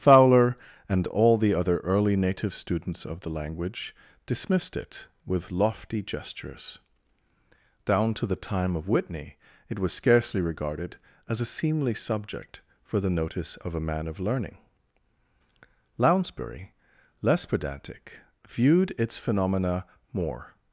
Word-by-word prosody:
Fowler 130 -3 +9 0.3
and 90 -3 +1
all 115 +2 +5
the 105 -2 +3
other 90 -1 +2
early 100 +3 +2
native 95 +1 -1
students 85 0 -4
of 80 +2 -8
the 85 - -8
language 80 +3 -6 0.3
dismissed 185 -2 0
it - - -7 0.2
with 90 0 -3
lofty 105 +3 -1
gestures; - - -8 1.1
down 110 0 +2
to 120 - -2
the 95 -5 -3
time 90 -2 -1
of 80 - -6
Whitney - - -2 0.3
it - - -5
was 95 -3 0
scarcely 120 -5 +4
regarded 80 0 -4 0.3
as 115 +1 -1
a 120 - 0
seemly 155 -7 +1
subject 105 -1 -5 0.2
for - - -2
the 100 -1 0
notice 80 -2 -2
of 90 - -8
a 80 -1 -3
man 80 0 -3
of 80 +4 -9
learning. 110 +3 -2 1.4
Lounsbury, 175 - +1 0.5
less - - +3
pedantic, 70 -1 -6 0.3
viewed 170 +10 +4
its 115 -1 0
phenomena 95 -4 0 0.3
more - - -5
95 Hz, 130 wpm, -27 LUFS, 90-115 Hz, 1.4 s, Fowler